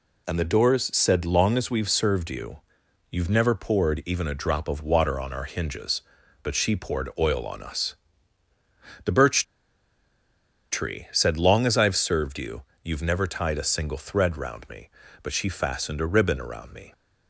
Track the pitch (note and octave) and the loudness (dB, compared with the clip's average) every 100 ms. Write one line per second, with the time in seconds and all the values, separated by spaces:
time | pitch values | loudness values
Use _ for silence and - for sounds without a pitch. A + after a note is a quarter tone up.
0 | _ _ - E2 E2+ G#2+ B2 C3 - - | _ _ -4 -2 2 4 4 2 0 0
1 | - F2+ E2+ F2 G2 B2 A#2 A#2 G#2 - | 2 2 4 4 4 2 0 -2 -2 0
2 | G#2+ G2 D#2+ B1+ A1 A1+ _ _ _ _ | 2 0 -2 -8 -10 -12 _ _ _ _
3 | _ F2 E2+ A2 A#2 A2+ - G#2 E2 D2+ | _ -4 2 4 2 0 0 2 4 0
4 | - F2 D#2 C#2+ E2 D2+ D2 C#2+ D2+ D#2+ | -4 -4 -4 -4 -2 -2 -2 -6 2 2
5 | D2+ C2+ C2+ C2 C#2 - D#2+ - G1+ - | 2 -2 -6 -8 -8 -6 -6 -6 -6 -6
6 | _ _ _ _ - - - G#2+ - C2+ | _ _ _ _ -6 -2 -2 -2 -2 -4
7 | C2 - D#2+ B1+ A1 G1+ G1+ - - - | -4 0 2 2 -4 -8 -8 -6 -6 -8
8 | _ _ _ _ _ _ _ _ - - | _ _ _ _ _ _ _ _ -20 -6
9 | - F#2 C#3 - - _ _ _ _ _ | 0 4 6 4 -4 _ _ _ _ _
10 | _ _ _ _ _ _ _ - A1 G1+ | _ _ _ _ _ _ _ -6 -6 -8
11 | - - G2 D#2+ F2+ G#2+ B2 A#2 G#2 F#2 | -6 0 0 4 6 6 4 4 4 2
12 | - E2 C#2+ C#2 A#1 A#1 - _ E2 D2+ | 0 0 0 -6 -8 -10 -16 _ -6 -4
13 | D#2+ F2 F2+ - D#2+ D2 - - D#2 D2 | -2 0 -2 -2 -2 -2 -2 -4 -4 -6
14 | - G2+ F2+ D2+ B1+ A1+ - G#1+ A1 _ | -2 0 2 0 -8 -10 -14 -18 -18 _
15 | - - - - G2 - C2+ B1+ - D2+ | -20 -12 -8 -4 -4 -2 -4 -4 -6 -4
16 | D#2+ G#2 F#2 C#2+ A#1+ A1+ - - - _ | 2 4 2 0 -6 -12 -14 -18 -18 _
17 | _ _ | _ _